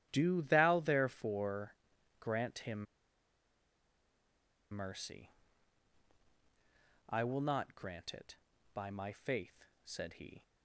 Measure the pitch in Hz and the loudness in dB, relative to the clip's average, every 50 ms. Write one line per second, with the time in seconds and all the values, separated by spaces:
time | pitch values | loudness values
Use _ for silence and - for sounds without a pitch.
0 | _ _ - 135 156 180 185 180 151 127 156 151 160 170 175 175 156 160 147 139 | _ _ 0 2 4 4 4 2 2 6 6 8 8 8 6 4 4 4 4 4
1 | 135 127 - - - 110 104 101 101 101 101 101 104 104 - _ _ _ _ _ | 4 2 0 -4 -4 -2 0 0 0 0 -2 -4 -6 -8 -14 _ _ _ _ _
2 | _ _ _ _ - 117 110 110 120 120 - - - 123 110 104 104 _ _ _ | _ _ _ _ -2 0 0 0 0 -2 -4 -8 -8 -6 -6 -6 -8 _ _ _
3 | _ _ _ _ _ _ _ _ _ _ _ _ _ _ _ _ _ _ _ _ | _ _ _ _ _ _ _ _ _ _ _ _ _ _ _ _ _ _ _ _
4 | _ _ _ _ _ _ _ _ _ _ _ _ _ _ 101 101 98 95 98 - | _ _ _ _ _ _ _ _ _ _ _ _ _ _ -8 -8 -6 -8 -8 -10
5 | - - - - - - _ _ _ _ _ _ _ _ _ _ _ _ _ _ | -12 -12 -12 -16 -18 -20 _ _ _ _ _ _ _ _ _ _ _ _ _ _
6 | _ _ _ _ _ _ _ _ _ _ _ _ _ _ _ _ _ _ _ _ | _ _ _ _ _ _ _ _ _ _ _ _ _ _ _ _ _ _ _ _
7 | _ - - 113 120 120 131 139 143 147 143 131 - - - - - 98 87 82 | _ -2 -2 0 0 0 0 0 0 0 0 -2 -2 -6 -12 -10 -10 -10 -10 -8
8 | - - - - - - - _ _ _ _ _ _ - _ 107 98 101 101 98 | -10 -12 -12 -12 -16 -18 -20 _ _ _ _ _ _ -10 _ -8 -6 -6 -6 -6
9 | 98 101 107 - - - 135 107 87 - - - - _ _ _ _ - - - | -6 -6 -8 -6 -4 -2 -2 -2 -4 -8 -16 -20 -20 _ _ _ _ -14 -10 -8
10 | 87 87 - - - - - - _ _ _ _ | -8 -10 -10 -14 -16 -16 -16 -20 _ _ _ _